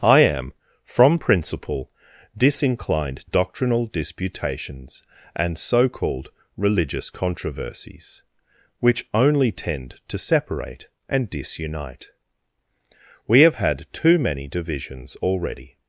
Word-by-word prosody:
I - - +8
am, 65 -2 +2 0.3
from 140 +7 +5
principle, 80 - -1 0.4
disinclined 125 - +1
doctrinal 120 +5 0
disputations 80 -7 -6 0.3
and 85 0 -1
so 120 +6 +3
called 65 - -5 0.3
religious 100 -6 0
controversies, 90 -8 -7 0.6
which 120 -1 +2
only 135 +1 +4
tend 75 -8 -6
to - - -4
separate - - -1 0.2
and 130 -6 -1
disunite. 75 -2 -6 1.2
We 125 +6 +8
have 165 0 +8
had - - -1
too 170 +2 +5
many 70 - -2
divisions 70 -6 -7
already. 85 -8 -3
90 Hz, 100 wpm, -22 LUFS, -, 1.2 s, I